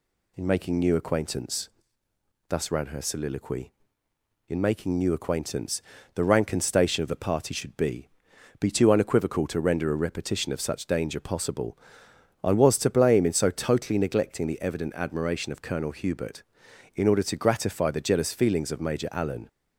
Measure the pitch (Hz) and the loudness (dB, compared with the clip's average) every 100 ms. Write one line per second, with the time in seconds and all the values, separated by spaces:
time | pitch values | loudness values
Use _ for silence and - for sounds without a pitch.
0 | _ _ _ - 92 95 - 87 87 82 | _ _ _ -8 0 0 0 2 4 2
1 | - 80 78 - 62 - - _ _ _ | 0 -4 -2 -6 -6 -8 -8 _ _ _
2 | _ _ _ _ _ 80 - 80 71 76 | _ _ _ _ _ -6 -2 -4 -4 -6
3 | - 80 73 67 - 64 64 _ _ _ | -6 -6 -6 -6 -6 -8 -8 _ _ _
4 | _ _ _ _ _ 87 101 110 95 90 | _ _ _ _ _ 0 0 0 -2 0
5 | 92 80 - 82 73 69 53 - - - | 2 0 -2 -4 -2 -6 -6 -10 -10 -20
6 | - - 87 107 104 95 - 95 90 - | -12 -2 4 4 4 -2 2 4 4 2
7 | 80 82 - 80 - - 73 - 78 62 | -4 -4 -4 -4 -4 -10 -10 -4 -4 -4
8 | - _ _ _ - _ 104 - 113 104 | -14 _ _ _ -20 _ -2 6 6 6
9 | 104 117 92 - 76 87 85 85 78 76 | 4 2 2 -2 -2 0 2 2 0 0
10 | 82 - - 98 - 67 - - - 85 | -2 -4 -6 -4 -4 -4 -4 -6 -2 -2
11 | 80 73 - 87 - 76 58 - - - | 0 -6 -6 -4 -4 -4 -6 -8 -20 -20
12 | - _ _ _ 92 101 135 - 123 127 | -20 _ _ _ 0 6 6 4 0 4
13 | 127 110 87 - 98 - - 123 - 104 | 6 6 4 2 0 0 0 0 2 0
14 | 95 107 - - 80 80 90 82 80 - | 2 0 -2 -4 -4 -2 -4 -4 -8 -6
15 | 85 80 82 87 - 71 - 85 78 - | -6 -2 -2 -2 -6 -10 -6 -4 -4 -4
16 | 95 85 55 - _ _ - - - - | -4 -4 -8 -12 _ _ -20 -20 -12 2
17 | 104 101 - 82 117 113 101 - 82 76 | 4 4 0 0 0 0 -4 -2 -2 0
18 | - 90 78 - 113 90 76 71 80 76 | 0 0 0 0 2 2 -2 -4 -4 -4
19 | 80 87 78 62 - _ _ | -6 -4 -4 -6 -12 _ _